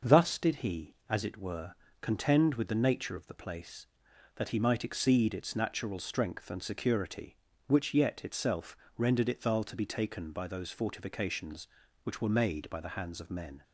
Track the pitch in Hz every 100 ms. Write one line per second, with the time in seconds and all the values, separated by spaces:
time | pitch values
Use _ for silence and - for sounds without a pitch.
0 | 123 156 170 - 170 151 113 82 78 _
1 | _ 113 104 98 95 82 85 - _ _
2 | - - - 147 160 120 104 110 131 127
3 | - 92 - - 101 85 - - - _
4 | _ - - - 107 113 120 120 - -
5 | - 127 110 95 - 110 110 - 110 92
6 | - - 101 - - 92 - 104 123 113
7 | 90 - - _ _ _ - 143 - 143
8 | 135 - - - 127 87 - - - -
9 | 117 123 117 123 117 110 110 - 101 -
10 | 110 - 80 80 90 92 90 - 110 -
11 | 98 - 95 - 82 76 - _ _ _
12 | - - 110 113 113 76 - 82 82 -
13 | 87 85 82 87 78 69 _